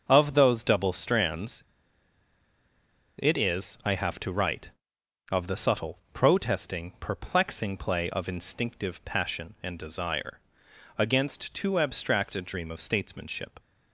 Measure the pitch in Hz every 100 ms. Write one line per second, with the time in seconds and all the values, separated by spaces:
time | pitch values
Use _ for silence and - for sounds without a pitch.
0 | - 135 147 139 135 117 - 101 95 -
1 | - 117 85 80 104 - _ _ _ _
2 | _ _ _ _ _ _ _ _ _ _
3 | _ - 143 160 101 87 - - 104 95
4 | 90 - 104 92 90 64 - _ _ _
5 | _ _ - 95 87 92 - 104 82 -
6 | _ - 135 185 - 98 - 87 85 -
7 | - 104 - 180 190 - 104 98 - 87
8 | 87 95 87 90 - - 120 - 95 -
9 | - 101 90 - 82 - 92 85 78 85
10 | 85 78 - - _ _ _ - - -
11 | 110 131 139 - - - 196 185 147 -
12 | - 107 98 98 90 92 80 82 - 107
13 | - - - - - - _ _ _